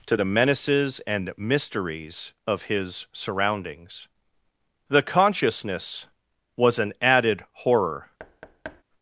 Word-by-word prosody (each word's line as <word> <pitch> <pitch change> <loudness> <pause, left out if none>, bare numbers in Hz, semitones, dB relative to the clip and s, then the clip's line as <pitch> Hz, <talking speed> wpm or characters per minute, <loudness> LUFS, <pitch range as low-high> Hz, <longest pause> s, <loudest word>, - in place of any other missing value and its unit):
To 115 - +2
the 100 -2 0
menaces 135 +5 +2
and 100 -3 -3
mysteries 90 - -4 0.2
of - - -2
his 95 -4 -4
surroundings 95 -3 -4 0.8
the 145 0 +5
consciousness 190 +1 0 0.5
was 120 0 +4
an 105 - -2
added 115 -7 +5
horror. - - 0
105 Hz, 95 wpm, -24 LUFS, 95-135 Hz, 0.8 s, the